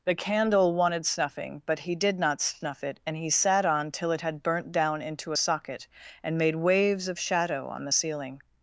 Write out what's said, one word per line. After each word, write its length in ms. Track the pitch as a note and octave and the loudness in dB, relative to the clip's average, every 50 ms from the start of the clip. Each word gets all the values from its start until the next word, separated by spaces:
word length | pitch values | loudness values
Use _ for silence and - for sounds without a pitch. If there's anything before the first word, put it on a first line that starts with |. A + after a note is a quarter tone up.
| _ | _
The 120 | F3+ F3 | 0 -2
candle 580 | - - G3 G#3 G#3+ A3 A3 G#3 G3 F#3 F3 E3+ | -2 -2 0 2 2 4 4 6 6 6 6 6
wanted 320 | F3 F3 F3 E3+ E3+ D#3+ | 4 4 4 2 0 -2
snuffing, 560 | - - - D3+ C#3+ - D3+ C3+ C3 C#3 D3 _ | -4 -2 -2 -2 -4 -4 -8 -8 -8 -10 -10 _
but 140 | - D#3+ D#3 | -2 -2 -2
he 160 | - F3 F3 | -2 -4 -2
did 220 | E3 G3 G3+ G3 | 2 2 0 2
not 240 | F3+ E3+ D3+ C#3+ - | 2 0 0 0 0
snuff 420 | - - - - - D3 C#3 - - | -2 -4 -4 -4 -6 -6 -6 -4 -6
it, 160 | C#3+ C3+ - _ | -6 -6 -6 _
and 100 | D#3+ D#3 | -8 -6
he 140 | D#3+ E3 D#3 | -4 -2 -2
sat 360 | D3+ - - G3 F#3+ G3 F#3+ | 0 2 2 4 4 4 4
on 260 | E3+ D3+ D3+ D3 D#3 | 2 2 2 0 -2
till 200 | - - F3 E3+ | -4 -4 0 0
it 100 | E3 D#3 | 0 0
had 200 | E3 E3 D#3 D3 - | 0 -4 -4 -2 -2
burnt 280 | E3+ E3 F3 - E3 | 0 0 0 -2 -2
down 300 | E3+ E3+ D#3 D#3 D3+ D3+ | 0 2 2 2 0 -2
into 320 | B2 D#3 D#3 D3 - E3 | -4 -6 -8 -8 -6 -4
a 40 | |
socket 540 | D#3 D3 - - D#3+ D3+ - - C3 - - _ _ - - - - - | -2 -2 0 0 0 -2 -2 -10 -12 -12 -14 _ _ -20 -20 -20 -20 -8
and 140 | - D#3+ D#3+ | -6 -2 0
made 200 | E3 D#3+ D#3+ D#3 | 2 2 2 2
waves 520 | D#3+ E3 F3+ F#3 G3 G3+ G3+ G3+ F#3+ F#3 F#3 | 2 2 4 4 4 4 2 2 0 -4 -8
of 100 | F3+ - | -6 -6
shadow 500 | - - F#3 E3+ E3+ E3+ D3+ C#3 C3 C3 | -4 -2 0 0 0 0 -2 -4 -4 -8
on 160 | - C3 C#3 | -8 -8 -4
the 80 | C#3+ | -2
ceiling. 520 | C#3 - - D#3+ D3+ D3 C#3 C3 C3+ C#3 _ _ _ _ | -2 0 0 -2 -4 -6 -8 -10 -12 -16 _ _ _ _